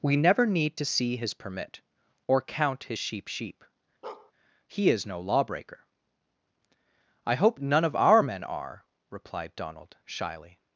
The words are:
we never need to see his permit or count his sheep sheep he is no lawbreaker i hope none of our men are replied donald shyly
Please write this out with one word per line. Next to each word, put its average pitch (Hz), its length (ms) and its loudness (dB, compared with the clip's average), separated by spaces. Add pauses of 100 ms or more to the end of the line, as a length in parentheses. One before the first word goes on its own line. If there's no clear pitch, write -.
we 143 160 2
never 190 300 4
need 165 300 0
to 151 80 -2
see 120 320 -2
his 113 160 -4
permit - 480 -10 (440)
or 131 160 2
count 143 440 -4
his 110 140 -6
sheep - 320 -8
sheep - 360 -10 (1000)
he 202 220 0
is 113 160 2
no 92 160 -8
lawbreaker 98 640 -2 (1400)
i 120 80 2
hope 165 260 2
none 143 240 2
of 156 100 0
our 190 280 6
men 101 200 -4
are 71 440 -10 (240)
replied 85 460 -10
donald 80 500 -12
shyly 85 520 -10 (180)